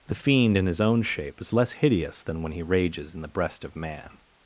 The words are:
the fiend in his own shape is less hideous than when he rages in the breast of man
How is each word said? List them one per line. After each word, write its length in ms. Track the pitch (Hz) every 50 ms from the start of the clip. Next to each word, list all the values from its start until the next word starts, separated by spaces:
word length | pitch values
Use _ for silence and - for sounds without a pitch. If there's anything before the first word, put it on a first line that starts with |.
| _
the 80 | - -
fiend 420 | - - 143 139 131 120 110 101
in 80 | 95 95
his 160 | 92 85 87
own 220 | 107 110 117 117 110
shape 360 | - - - 76 71 - -
is 140 | - - 113
less 300 | 117 123 - - - -
hideous 400 | 151 117 87 78 69 - - -
than 180 | - 80 80
when 120 | 82 80 78
he 100 | 85 82
rages 500 | 82 92 92 90 87 80 80 73 76 82
in 80 | 82
the 60 | 78
breast 360 | 76 - 98 87 78 - - -
of 120 | 71 -
man 420 | 80 80 80 71 69 - - - - _ _ _ _ _